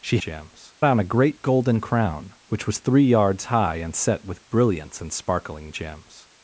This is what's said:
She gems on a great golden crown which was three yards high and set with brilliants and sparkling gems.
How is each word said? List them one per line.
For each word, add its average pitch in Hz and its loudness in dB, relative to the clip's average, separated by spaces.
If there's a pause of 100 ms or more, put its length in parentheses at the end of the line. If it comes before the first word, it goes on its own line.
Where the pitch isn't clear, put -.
She - 0
gems - -12
on 131 4
a 101 2
great 117 2
golden 127 2
crown 98 -2 (120)
which - -6
was 104 -4
three 135 4
yards 107 4
high 101 0
and 82 -8
set - -2
with 95 -12
brilliants 98 0
and 82 -10
sparkling 78 -6
gems. - -14 (140)